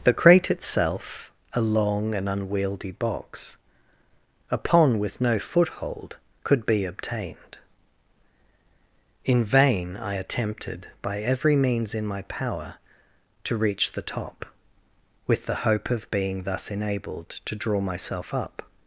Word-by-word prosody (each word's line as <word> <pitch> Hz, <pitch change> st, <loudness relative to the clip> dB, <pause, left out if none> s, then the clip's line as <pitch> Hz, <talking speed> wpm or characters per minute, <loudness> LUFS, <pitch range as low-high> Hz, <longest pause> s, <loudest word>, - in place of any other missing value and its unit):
The 125 Hz, -, +6 dB
crate 175 Hz, +8 st, +9 dB
itself -, -, 0 dB, 0.2 s
a 120 Hz, -, 0 dB
long 110 Hz, -1 st, +1 dB
and 100 Hz, -1 st, -2 dB
unwieldy 100 Hz, 0 st, -3 dB
box, -, -, -5 dB, 0.9 s
upon 155 Hz, -10 st, +4 dB
with 105 Hz, +1 st, -4 dB
no 120 Hz, -3 st, +3 dB
foothold 170 Hz, +9 st, -2 dB, 0.3 s
could 135 Hz, -6 st, +2 dB
be 105 Hz, -4 st, +2 dB
obtained. 100 Hz, +1 st, -7 dB, 1.7 s
In 125 Hz, -2 st, +4 dB
vain 105 Hz, -7 st, +4 dB
I 100 Hz, +1 st, -4 dB
attempted, 105 Hz, +3 st, -4 dB
by 100 Hz, +1 st, -4 dB
every 130 Hz, +6 st, +3 dB
means 120 Hz, -5 st, +1 dB
in 105 Hz, -1 st, -3 dB
my 100 Hz, -1 st, -4 dB
power, -, -, -6 dB, 0.7 s
to 115 Hz, -, -1 dB
reach 105 Hz, -3 st, +1 dB
the -, -, -5 dB
top, -, -, -7 dB, 0.8 s
with -, -, 0 dB
the -, -, -1 dB
hope 110 Hz, +1 st, 0 dB
of 115 Hz, -2 st, -2 dB
being 95 Hz, -2 st, -1 dB
thus 95 Hz, +2 st, +1 dB
enabled 100 Hz, -1 st, -5 dB, 0.2 s
to -, -, -4 dB
draw 105 Hz, -1 st, -1 dB
myself 95 Hz, -2 st, -2 dB
up. -, -, -5 dB
105 Hz, 125 wpm, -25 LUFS, 100-120 Hz, 1.7 s, crate